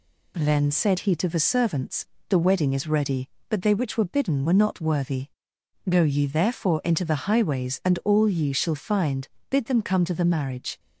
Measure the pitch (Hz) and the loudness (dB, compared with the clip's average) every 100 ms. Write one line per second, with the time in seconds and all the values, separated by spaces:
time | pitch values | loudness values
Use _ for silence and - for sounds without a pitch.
0 | _ _ _ 175 147 147 147 143 214 180 | _ _ _ -4 0 2 2 0 0 0
1 | - 170 175 165 - 247 240 139 139 - | 0 0 0 -2 0 0 0 -2 -4 -10
2 | - - - 175 175 190 143 135 156 151 | -12 -20 -2 2 2 2 0 -2 -2 -2
3 | 143 131 131 - _ 202 208 208 240 - | 0 -4 -6 -14 _ -2 0 0 -2 -2
4 | 180 285 233 139 139 190 208 - 156 147 | -2 -2 0 0 2 4 2 0 -2 -2
5 | 135 131 139 _ _ _ _ _ - 180 | -2 -6 -6 _ _ _ _ _ 0 2
6 | 156 139 143 151 202 240 190 160 180 165 | 2 2 0 0 0 0 -2 -2 0 -2
7 | 165 151 - 226 185 131 127 - 180 180 | 0 -2 0 0 0 -2 -4 -4 -2 0
8 | - 208 214 170 147 139 - 151 - 208 | 2 2 2 0 0 -2 -2 -4 -2 -2
9 | 156 135 131 - _ 277 226 247 - 190 | 0 -2 -6 -16 _ -4 0 -2 0 0
10 | 175 165 175 160 139 127 - - _ _ | 0 0 0 0 -2 -6 -10 -14 _ _